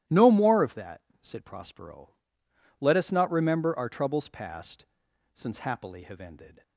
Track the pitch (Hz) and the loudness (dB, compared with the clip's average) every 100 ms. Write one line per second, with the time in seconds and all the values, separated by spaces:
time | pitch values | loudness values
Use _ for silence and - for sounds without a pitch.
0 | _ 165 240 208 208 220 135 - 90 80 | _ 6 8 8 4 4 0 -4 -14 -16
1 | _ _ - 110 - 95 - - 85 71 | _ _ -16 -14 -14 -16 -16 -18 -18 -18
2 | 71 _ _ _ _ _ _ _ 139 175 | -20 _ _ _ _ _ _ _ 2 2
3 | - 185 180 165 160 165 160 156 120 - | 2 0 2 2 2 2 0 -2 -8 -4
4 | 139 147 - - 95 82 - - _ _ | -2 -2 -6 -14 -12 -12 -16 -20 _ _
5 | _ _ _ - 120 107 135 120 98 90 | _ _ _ -12 -10 -8 -8 -8 -10 -16
6 | 90 95 90 76 - - _ | -16 -16 -16 -18 -20 -20 _